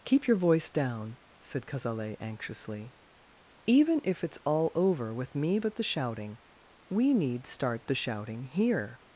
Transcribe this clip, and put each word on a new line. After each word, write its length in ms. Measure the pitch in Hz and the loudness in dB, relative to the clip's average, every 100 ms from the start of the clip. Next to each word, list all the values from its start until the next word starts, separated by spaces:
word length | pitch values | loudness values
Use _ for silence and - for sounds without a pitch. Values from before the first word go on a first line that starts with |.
"Keep 220 | - 269 - | 4 4 4
your 100 | 208 | 4
voice 320 | 180 165 - | 6 4 2
down," 480 | 156 131 117 110 120 - - | -2 -2 -2 -8 -10 -20 -20
said 260 | - 135 | -8 -8
Cazalet 520 | - 135 120 113 107 104 | -6 -6 -4 -4 -6 -6
anxiously. 760 | 110 110 - - - 104 113 - - - - - - - - | -8 -8 -8 -8 -8 -8 -10 -18 -20 -20 -20 -20 -20 -6 4
"Even 340 | 254 311 320 | 4 6 2
if 200 | - 180 | 0 -2
it's 160 | 165 - | -4 -4
all 260 | 143 156 160 | 0 2 2
over 400 | 165 190 156 113 | 2 2 2 -2
with 220 | 113 127 | -4 -4
me 240 | 143 151 208 | -2 0 0
but 160 | 220 | -2
the 80 | 214 | -4
shouting, 560 | 214 156 127 110 107 107 - - - - - | -4 -2 -2 -4 -10 -12 -18 -20 -20 -20 -4
we 240 | 196 269 | 0 4
need 320 | 254 139 123 | 4 2 -2
start 420 | - - 131 117 - | -6 -2 -2 -2 -2
the 80 | |
shouting 500 | 135 - 107 107 113 | -2 -2 -4 -6 -8
here!" 560 | 127 165 233 185 104 117 - | -6 0 2 2 -2 -10 -20